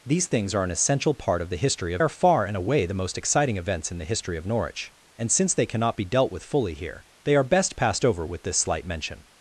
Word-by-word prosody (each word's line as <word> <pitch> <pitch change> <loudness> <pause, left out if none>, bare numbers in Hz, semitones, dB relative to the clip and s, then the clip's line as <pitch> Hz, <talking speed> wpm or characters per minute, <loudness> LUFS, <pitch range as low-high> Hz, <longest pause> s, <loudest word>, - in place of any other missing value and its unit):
These 170 +5 +1
things 110 - -1
are 100 - +1
an 90 - -3
essential 140 - +3
part 85 -9 -2
of 85 - -11
the - - -6
history 95 -11 0
of 90 - +1
Are 155 - +3
far 170 -7 +4
and 100 +1 -5
away 90 - +1
the 95 -1 -5
most 95 0 -4
exciting 145 -7 +2
events 90 -2 -4
in 90 -2 -9
the 100 - -9
history 95 -6 -3
of 80 - -10
Norwich, 115 +1 -4 0.2
and, 115 0 -4
since 190 -2 +5
they - - +1
cannot 115 -1 -1
be 110 - -3
dealt 130 +8 +1
with - - -10
fully - - -2
here, - - -11 0.2
they 145 0 +4
are 140 - +4
best 190 +7 +2
passed - - +1
over - - +1
with - - -10
this - - -2
slight - - +1
mention. 80 -4 -7
110 Hz, 260 wpm, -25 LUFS, 90-140 Hz, 0.2 s, since